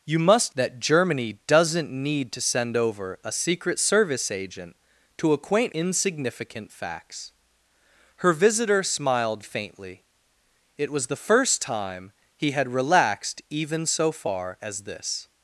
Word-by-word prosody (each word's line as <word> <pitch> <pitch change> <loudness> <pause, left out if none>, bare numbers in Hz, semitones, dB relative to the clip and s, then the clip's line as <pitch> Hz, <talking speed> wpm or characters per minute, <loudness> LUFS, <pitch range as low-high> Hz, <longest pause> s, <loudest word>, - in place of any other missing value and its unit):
You 160 +2 0
must 195 +3 +5
that 125 -1 -2
Germany 130 - +2
doesn't 160 -2 +4
need 135 -1 -4
to 125 - -7
send 120 -1 0
over 100 -5 -3
a 110 - -7
Secret 170 +8 -1
Service 200 - +3
agent 90 -2 -9 0.4
to 160 -2 +2
acquaint 205 - 0
insignificant 165 - -3
facts." - - -11 0.8
Her 180 -1 +4
visitor 210 +3 +4
smiled 120 - -1
faintly. 95 -3 -10 0.7
It 145 -1 -4
was 140 -4 -2
the 140 - -4
first 230 - +4
time 95 -5 -6 0.2
he 150 -2 -1
had 135 -3 -2
relaxed 145 +8 +2
even 160 +2 -4
so 160 +1 +2
far 90 -12 -6
as 100 -1 -8
this. - - -6
140 Hz, 130 wpm, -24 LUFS, 110-165 Hz, 0.8 s, must